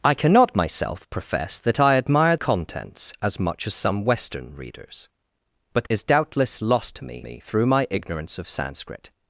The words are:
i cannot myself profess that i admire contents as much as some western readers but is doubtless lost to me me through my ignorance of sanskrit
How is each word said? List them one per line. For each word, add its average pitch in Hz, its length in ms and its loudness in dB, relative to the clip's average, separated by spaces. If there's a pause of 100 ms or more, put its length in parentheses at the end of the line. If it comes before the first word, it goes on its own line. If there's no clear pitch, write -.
i 143 120 4
cannot 214 400 4
myself - 560 -2
profess - 480 -4
that - 200 0
i 139 160 6
admire 147 400 2
contents - 760 -4 (100)
as 101 200 -2
much 85 260 -2
as 104 60 0
some 101 320 0
western 71 500 -2
readers - 540 -10 (640)
but - 160 -2
is 110 160 0
doubtless 143 560 2
lost 113 360 2
to - 80 -12
me 120 200 -12
me 120 200 -12
through 110 260 0
my 135 240 2
ignorance 82 480 -4
of 85 100 -8
sanskrit - 600 -6 (180)